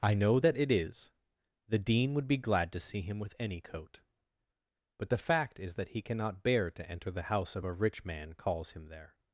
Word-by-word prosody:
"I 105 0 +5
know 105 +5 +6
that 165 +4 +6
it 145 -2 +2
is. 80 -10 0 0.6
The 110 0 +2
dean 120 +6 +3
would 145 -2 0
be 140 - +4
glad 105 -9 +2
to 90 - -6
see 100 +4 -5
him 105 +3 -6
with 105 -1 -8
any 105 -7 -4
coat. 80 -1 -13 1.0
But - - -7
the 125 - +4
fact 155 -8 +2
is 90 -3 -9
that - - -5
he 110 -2 -5
cannot 110 -3 -4
bear 120 -8 +4
to 85 - -13
enter 85 +2 -7
the 90 +2 -4
house 100 0 -1
of 95 -1 -4
a 90 -1 -3
rich 105 +2 -1
man 80 -2 -8
calls 80 -1 -3
him 80 - -15
there." 80 0 -17
105 Hz, 225 wpm, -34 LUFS, 85-115 Hz, 1.0 s, know